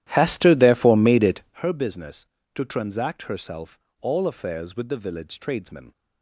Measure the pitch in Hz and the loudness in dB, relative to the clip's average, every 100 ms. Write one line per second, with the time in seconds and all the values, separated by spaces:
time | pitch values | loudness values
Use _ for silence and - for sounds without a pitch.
0 | _ - 165 - 180 147 123 120 120 110 | _ 0 2 4 4 6 6 6 4 6
1 | 113 120 104 - _ - 170 160 123 90 | 6 4 2 0 _ -8 -8 -6 -8 -8
2 | 76 - - _ _ - 131 127 104 101 | -12 -14 -16 _ _ -10 -6 -6 -6 -4
3 | 135 - - 101 - 82 82 _ _ _ | -6 -8 -10 -10 -10 -12 -14 _ _ _
4 | 117 160 185 - 92 82 85 98 120 135 | -4 -4 -4 -6 -8 -8 -8 -10 -8 -8
5 | 101 85 78 - - 123 92 73 60 _ | -8 -10 -12 -12 -8 -8 -10 -20 -20 _
6 | _ _ | _ _